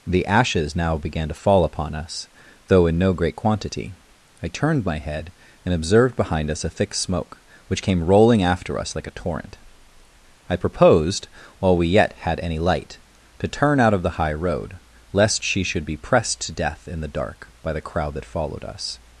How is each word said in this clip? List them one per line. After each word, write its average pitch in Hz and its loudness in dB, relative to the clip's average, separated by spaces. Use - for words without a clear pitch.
"The 90 2
ashes 95 0
now 82 0
began 78 -6
to 76 -6
fall 98 4
upon 76 -4
us, 78 -10
though 90 6
in 82 2
no 95 4
great 80 -2
quantity. - -4
I - -6
turned 143 -2
my 80 -2
head 76 -8
and 90 0
observed 104 4
behind 76 -2
us 76 -6
a 82 -4
thick - -4
smoke, - -6
which - -4
came 92 0
rolling 107 6
after 87 0
us - -8
like - -8
a - -14
torrent. - -8
I 90 0
proposed, 95 4
while 92 4
we 85 2
yet 92 4
had 82 -4
any 82 -4
light, 82 -2
to - -4
turn 147 0
out 110 4
of 92 0
the 90 -2
high 78 0
road 76 -4
lest 104 2
she - -2
should 87 -4
be 76 -6
pressed - 0
to - -10
death 78 -6
in 82 -8
the 76 -6
dark 71 -8
by 80 -6
the 76 -4
crowd 76 -6
that 69 -8
followed 76 -8
us. - -12